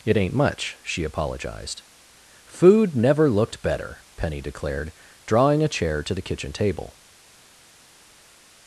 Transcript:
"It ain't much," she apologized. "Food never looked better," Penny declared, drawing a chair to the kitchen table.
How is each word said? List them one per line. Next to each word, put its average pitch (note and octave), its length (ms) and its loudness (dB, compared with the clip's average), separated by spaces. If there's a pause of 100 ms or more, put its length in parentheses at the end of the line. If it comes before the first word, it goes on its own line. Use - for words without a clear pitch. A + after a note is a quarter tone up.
"It A2 140 2
ain't F#2+ 160 0
much," - 480 -2
she - 220 -6
apologized. B1+ 800 -8 (640)
"Food G3 480 6
never C#3+ 340 4
looked G#2+ 320 0
better," - 420 -6 (140)
Penny D#2 240 -6
declared, C#2+ 520 -8 (340)
drawing C#3 340 4
a D#3 60 2
chair D#2+ 340 -2
to - 140 -6
the F2+ 100 -8
kitchen - 260 -8
table. F2 460 -4 (1700)